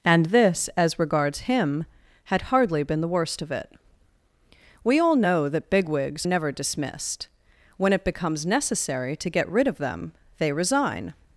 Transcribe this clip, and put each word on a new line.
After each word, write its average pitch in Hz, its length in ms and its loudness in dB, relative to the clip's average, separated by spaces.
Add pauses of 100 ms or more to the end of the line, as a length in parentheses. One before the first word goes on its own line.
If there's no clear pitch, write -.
And 170 240 6
this, 202 480 4
as 170 240 2
regards 147 420 0
him, 165 440 0 (400)
had 190 180 -2
hardly 185 400 2
been 156 180 -2
the 165 60 -2
worst 170 340 -2
of 151 100 -8
it. 123 180 -6 (1120)
We 269 160 4
all 330 160 4
know 180 340 2
that 151 200 -4
bigwigs 151 560 0
never 165 260 0
dismissed. - 760 -8 (500)
When 196 160 2
it 185 100 0
becomes 160 420 -4
necessary 156 680 -2
to - 140 -8
get 165 180 -2
rid 185 200 0
of 135 100 -4
them, 131 340 -6 (280)
they 156 120 0
resign. 180 600 -2 (220)